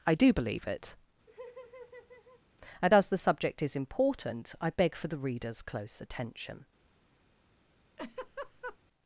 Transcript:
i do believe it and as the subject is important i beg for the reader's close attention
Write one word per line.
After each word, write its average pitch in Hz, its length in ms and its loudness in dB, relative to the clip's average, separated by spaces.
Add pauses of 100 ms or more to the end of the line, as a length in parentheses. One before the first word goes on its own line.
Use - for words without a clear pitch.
i 165 100 6
do 254 180 8
believe 110 340 -2
it - 280 -6 (1900)
and 180 120 6
as 196 140 8
the - 100 0
subject - 440 0
is 143 140 -2
important 135 880 -2
i 165 80 0
beg 170 260 2
for - 120 -6
the 156 100 -4
reader's 120 440 -4
close - 380 -6
attention 113 680 -10 (2500)